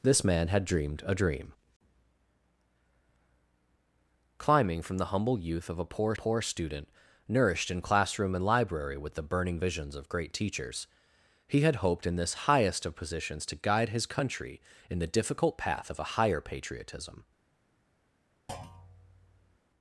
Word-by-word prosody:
This 135 +2 +7
man 85 -4 +3
had 100 +1 +2
dreamed 75 -5 -1
a 95 - +1
dream. 90 -8 -1 2.9
Climbing 115 - +4
from 95 +4 -6
the 95 0 -2
humble 110 +6 +2
youth 85 -2 -5
of 90 - -5
a 90 - -3
poor 110 +5 -1
poor 110 +2 0
student, 75 -7 -4 0.4
nourished - - +3
in 90 -1 -3
classroom 100 0 +2
and 90 +1 -1
library 85 - +2
with 75 +1 -9
the 80 - -5
burning 90 +1 -2
visions 80 -5 -3
of 70 +2 -12
great 85 -3 -4
teachers, 100 0 -4 0.6
he 140 - +3
had 160 -1 +5
hoped 90 -6 0
in 85 0 0
this 85 -1 -2
highest - - +5
of - - -6
positions 75 0 -6
to - - -5
guide 105 +2 +2
his 115 0 0
country 135 -2 -4 0.3
in 90 - -3
the 85 - -1
difficult 110 +7 +1
path - - -3
of - - -8
a - - -5
higher - - +4
patriotism. - - -10
90 Hz, 145 wpm, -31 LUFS, 85-105 Hz, 2.9 s, This